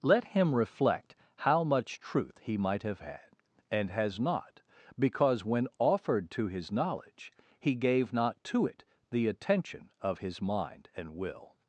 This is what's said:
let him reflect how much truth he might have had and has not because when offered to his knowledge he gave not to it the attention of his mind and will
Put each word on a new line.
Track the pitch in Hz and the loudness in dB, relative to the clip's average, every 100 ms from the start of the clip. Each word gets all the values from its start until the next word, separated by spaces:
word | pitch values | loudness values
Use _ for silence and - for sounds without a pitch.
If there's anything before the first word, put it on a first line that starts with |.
let | 135 220 | 6 4
him | - 190 175 | 4 2 4
reflect | 127 110 - 131 90 _ - _ - | 4 0 2 2 2 _ -20 _ -2
how | 139 160 | 2 2
much | 160 135 113 - | 2 0 0 -14
truth | - 147 71 - | -2 -2 -2 -10
he | - 104 | -4 0
might | 95 101 | 0 0
have | 107 101 | -4 -6
had | 71 71 - _ _ _ _ | -10 -14 -18 _ _ _ _
and | 107 98 | -2 -2
has | 101 107 98 | -2 -2 -2
not | 139 147 - - _ - - - | -2 -2 -6 -20 _ -20 -20 0
because | 135 - 139 120 | 0 4 2 2
when | 107 120 127 _ | 0 0 -2 _
offered | 127 196 - 113 85 | 2 2 0 -2 -2
to | - 107 | -4 -4
his | 92 82 | -4 -4
knowledge | 104 175 120 - - - _ _ _ | -2 -2 -6 -12 -20 -20 _ _ _
he | 147 | -2
gave | 127 127 127 117 | 0 2 2 2
not | 117 117 - | 0 -2 -4
to | - 247 151 | -4 0 0
it | - _ _ _ | -4 _ _ _
the | 120 113 | 0 0
attention | 98 - 196 - - - _ | -2 0 0 0 -12 -18 _
of | 98 90 | -4 -4
his | 95 87 | -6 -4
mind | 95 104 80 - - - | -2 -2 -4 -10 -14 -12
and | 80 80 | -10 -8
will | 92 - - _ | -8 -8 -18 _